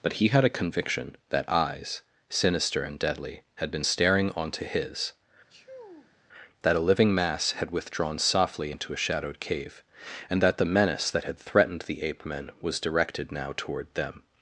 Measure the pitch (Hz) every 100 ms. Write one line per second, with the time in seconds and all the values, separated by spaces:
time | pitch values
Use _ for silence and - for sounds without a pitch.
0 | 78 - 107 135 131 - 87 - - -
1 | 67 - _ 71 - 85 76 69 69 -
2 | _ _ _ - 92 85 - - 69 73
3 | 76 71 69 - _ - 78 78 71 -
4 | 87 98 98 - 80 - 80 85 76 76
5 | - _ _ _ _ - 539 523 427 320
6 | _ _ _ - - _ 90 82 85 98
7 | 107 95 87 78 - - - 85 - -
8 | 78 78 - 98 90 - 76 73 - 73
9 | - 80 73 71 - 78 69 - _ -
10 | - - - 92 92 - 85 98 98 69
11 | - - - 80 - 104 92 87 - 78
12 | 78 73 78 73 69 - 85 76 85 80
13 | 82 - 73 76 69 69 - 71 71 -
14 | 69 - _ _